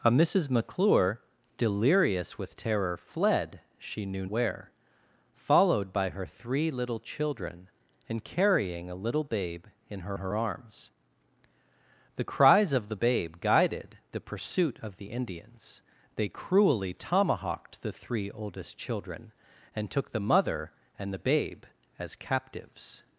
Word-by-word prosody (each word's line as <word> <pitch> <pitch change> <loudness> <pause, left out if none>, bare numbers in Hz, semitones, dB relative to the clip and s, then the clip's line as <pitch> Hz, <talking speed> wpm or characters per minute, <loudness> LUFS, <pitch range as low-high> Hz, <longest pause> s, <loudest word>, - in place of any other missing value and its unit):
A 115 - +7
Missus 160 - +4
McClure, 120 - +3 0.4
delirious 110 - +3
with - - -8
terror, 100 -6 -1
fled - - 0 0.2
she 105 - -6
knew 95 -1 -4
where, 115 +3 -2 0.6
followed 95 -2 +4
by 95 -2 +1
her 95 0 -6
three 135 - -2
little 125 -3 -3
children 95 - -5 0.4
and 115 -1 -3
carrying 100 - +1
a 90 - -6
little 115 +11 -1
babe 90 - -4 0.2
in 100 - -8
her 100 +2 -6
her 100 0 -4
arms. 115 +1 -4 1.2
The - - -2
cries 140 +6 +7
of 120 -6 +1
the 110 - -4
babe 100 -7 0
guided - - +2
the - - -4
pursuit 170 -8 -1
of 105 -4 -9
the 100 -1 -11
Indians. 115 -1 -8 0.3
They 105 - -1
cruelly 140 - +3
tomahawked - - -1
the - - -3
three 105 -4 -4
oldest 105 -3 -9
children, - - -6 0.4
and 105 -1 -4
took 140 - -2
the 110 - -1
mother 100 - +2 0.3
and 100 0 -4
the 95 - -8
babe - - +1 0.3
as - - -5
captives. - - -5
110 Hz, 135 wpm, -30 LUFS, 95-125 Hz, 1.2 s, A